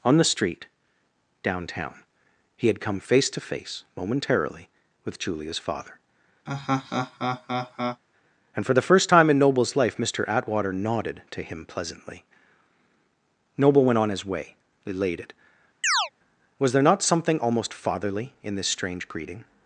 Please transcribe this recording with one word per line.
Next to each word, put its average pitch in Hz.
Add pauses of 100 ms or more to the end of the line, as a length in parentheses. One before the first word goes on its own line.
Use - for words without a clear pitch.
On 131
the 165
street, - (760)
downtown, 87 (640)
he -
had 101
come 98
face 135
to -
face, - (120)
momentarily, 92 (360)
with -
Julia's 80
father; - (2500)
and 104
for 139
the 160
first -
time 165
in 139
Noble's 135
life 123
Mister 113
Atwater 107
nodded 95
to -
him 80
pleasantly. 82 (1300)
Noble 139
went 120
on 107
his 98
way, 90 (320)
elated. 92 (1300)
Was 131
there 139
not 180
something 160
almost 117
fatherly 101 (120)
in 104
this 95
strange 90
greeting? 85 (220)